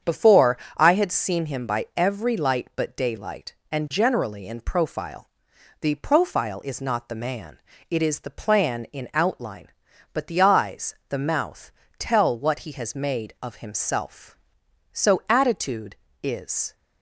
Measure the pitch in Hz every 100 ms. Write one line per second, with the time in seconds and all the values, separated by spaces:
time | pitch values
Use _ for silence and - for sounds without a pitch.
0 | - 156 226 196 127 123 - - 160 190
1 | 190 - - 175 156 135 117 107 113 -
2 | 185 202 233 220 135 127 - - 120 -
3 | 127 113 98 71 - _ _ 156 151 151
4 | 240 240 120 104 98 117 - 180 160 -
5 | 85 57 _ _ _ _ - _ 196 196
6 | - 311 359 139 117 98 139 123 135 120
7 | - 110 120 123 82 - _ - _ 165
8 | 160 147 143 - - 214 151 120 117 139
9 | 127 151 180 - 113 98 - _ _ _
10 | _ 156 147 170 196 180 104 95 - -
11 | _ 135 143 156 90 - - _ _ _
12 | - 226 165 120 143 147 160 135 117 135
13 | 143 127 107 - 123 - 107 101 - 127
14 | 78 - - _ _ _ _ _ _ -
15 | - 190 - 240 269 208 - 113 101 -
16 | _ _ 139 113 - - - _ _ _